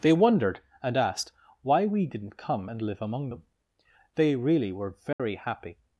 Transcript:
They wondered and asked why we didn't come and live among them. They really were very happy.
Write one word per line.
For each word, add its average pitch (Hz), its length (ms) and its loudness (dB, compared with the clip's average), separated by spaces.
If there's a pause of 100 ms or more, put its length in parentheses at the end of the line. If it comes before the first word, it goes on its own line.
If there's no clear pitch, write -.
They 160 120 6
wondered 165 480 4 (200)
and 127 160 -2
asked 107 340 -2 (300)
why 147 240 2
we 202 220 0
didn't 101 320 -10
come 107 320 -6
and 113 120 -8
live 104 220 -4
among 120 300 -6
them. 120 140 -12 (680)
They 151 220 2
really 127 360 0
were 98 180 -6
very 110 460 -6
happy. - 420 -10 (220)